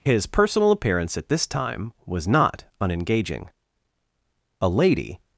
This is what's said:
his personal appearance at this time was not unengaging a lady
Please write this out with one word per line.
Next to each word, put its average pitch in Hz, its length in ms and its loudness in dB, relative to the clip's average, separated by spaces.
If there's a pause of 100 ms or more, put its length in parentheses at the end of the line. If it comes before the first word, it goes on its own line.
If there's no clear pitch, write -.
his 117 220 2
personal 208 460 2
appearance 90 440 0
at - 140 -8
this 160 160 0
time 110 480 -6 (140)
was 87 200 -4
not 131 360 0 (180)
unengaging 87 680 -2 (1080)
a 95 80 2
lady 92 500 2 (180)